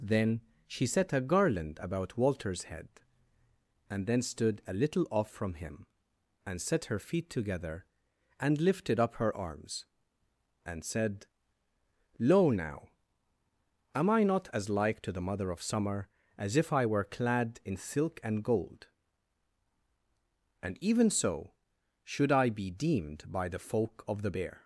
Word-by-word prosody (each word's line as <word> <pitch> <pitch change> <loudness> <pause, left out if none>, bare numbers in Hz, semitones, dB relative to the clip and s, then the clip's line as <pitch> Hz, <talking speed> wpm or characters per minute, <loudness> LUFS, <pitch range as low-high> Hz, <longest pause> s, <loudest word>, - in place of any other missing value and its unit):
Then 110 +1 +2 0.3
she 130 - -1
set 185 +7 +2
a 135 - +3
garland 130 - +3
about 95 +1 -5
Walter's 115 -8 +1
head, - - -13 1.0
and 100 -1 -5
then 120 +2 +3
stood 115 -4 0
a 95 - -7
little 150 - +2
off 105 0 +1
from 100 -3 -6
him 85 - -13 0.6
and 95 -3 -7
set 160 - 0
her 105 - -2
feet 170 - -4
together, 90 -7 -5 0.5
and 145 +3 +2
lifted 185 -5 +2
up 115 0 +3
her 110 -2 0
arms, 80 -7 -7 0.8
and 85 -3 -9
said: 100 +3 -2 0.9
"Lo 175 - +7
now! 80 - -3 1.0
am 190 - +3
I 225 0 +6
not 190 -1 +2
as 105 -2 -3
like 105 +1 +1
to - - -4
the 95 -1 -6
Mother 95 0 -3
of 85 0 -8
Summer 100 -2 -2 0.3
as 100 0 -4
if 160 0 +3
I 130 -4 +4
were 105 -2 +2
clad 120 +2 -1
in 95 -2 -6
silk 150 - -2
and 110 -2 -2
gold? 120 +1 -1 1.8
and 90 +1 -6
even 230 +5 +5
so - - +1 0.5
should 140 0 +2
I 130 -2 +6
be 100 -4 -5
deemed 90 - -2
by - - -2
the - - -6
folk 110 +3 -3
of 105 0 -3
the 105 - -1
Bear. 85 - -5
110 Hz, 150 wpm, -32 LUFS, 95-140 Hz, 1.8 s, Lo